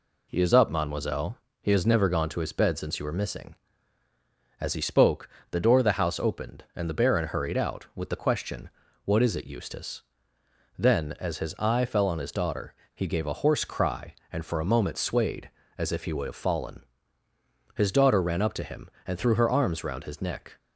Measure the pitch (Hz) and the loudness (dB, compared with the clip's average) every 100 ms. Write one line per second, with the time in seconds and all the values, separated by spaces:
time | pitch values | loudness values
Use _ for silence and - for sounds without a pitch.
0 | _ _ _ 90 87 123 117 80 76 73 | _ _ _ 0 6 6 6 2 -2 -2
1 | 73 71 85 120 _ _ - 101 92 117 | -2 -2 -4 -6 _ _ 2 4 4 4
2 | 95 85 80 - 80 - 101 78 78 - | 4 2 0 -2 -4 0 0 0 -6 -6
3 | 76 85 104 - - - _ _ _ _ | -4 -2 -4 -6 -12 -18 _ _ _ _
4 | _ _ _ _ _ _ 73 80 - - | _ _ _ _ _ _ -6 -4 0 4
5 | 107 76 - - _ 87 104 131 113 101 | 4 4 -10 -20 _ 0 4 4 4 2
6 | 87 - - - 65 - - - 85 80 | 0 0 -4 -4 -12 -12 -16 -6 -4 0
7 | 127 92 80 80 71 110 95 50 - - | 2 2 0 -4 -2 -2 -2 -6 -14 -10
8 | 90 - - 117 - 69 73 _ _ _ | -6 -2 -2 -2 -4 -10 -12 _ _ _
9 | - 104 120 87 - 64 - - - - | 0 2 2 0 -6 -12 -10 -12 -12 -14
10 | _ _ _ _ _ _ _ - 113 98 | _ _ _ _ _ _ _ 0 4 4
11 | 76 - 90 80 - - 107 120 127 107 | 0 -4 -6 -4 -6 -2 0 0 0 2
12 | 98 82 73 101 87 73 - _ _ - | 2 0 -4 -2 -2 -4 -10 _ _ -6
13 | 90 82 76 71 151 151 - - 90 60 | -2 -2 -2 0 0 0 -4 0 0 0
14 | - - _ 85 - 80 82 117 92 - | -10 -18 _ -8 -4 -2 2 2 2 -2
15 | - 120 110 - - _ _ - 85 82 | -2 0 0 -4 -12 _ _ -6 -2 -2
16 | - 76 67 - 92 82 58 60 _ _ | -2 -4 -4 -4 -2 -2 -4 -12 _ _
17 | _ _ _ _ _ _ _ - 101 135 | _ _ _ _ _ _ _ -2 2 4
18 | 139 104 87 85 107 - 82 55 - _ | 4 4 2 0 0 -2 -8 -10 -12 _
19 | - 92 120 104 117 135 113 82 73 65 | -6 0 2 4 4 2 2 -2 -4 -6
20 | 73 76 92 76 - - _ | -8 -6 -6 -6 -12 -20 _